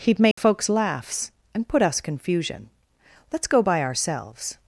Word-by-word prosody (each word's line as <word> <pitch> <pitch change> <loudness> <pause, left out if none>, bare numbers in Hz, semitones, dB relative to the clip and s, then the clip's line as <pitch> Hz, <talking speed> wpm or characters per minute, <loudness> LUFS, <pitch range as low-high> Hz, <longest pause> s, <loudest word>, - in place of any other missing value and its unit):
He'd 230 -3 +3
make 220 -1 +5
folks 215 -2 +3
laughs 215 0 -1 0.2
and 225 +2 -4
put 290 -2 +3
us 165 -8 +2
confusion; 165 +2 -4 0.6
let's 320 - -2
go 255 -4 +5
by 185 -7 +2
ourselves." 130 -3 -3
210 Hz, 155 wpm, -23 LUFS, 165-225 Hz, 0.6 s, make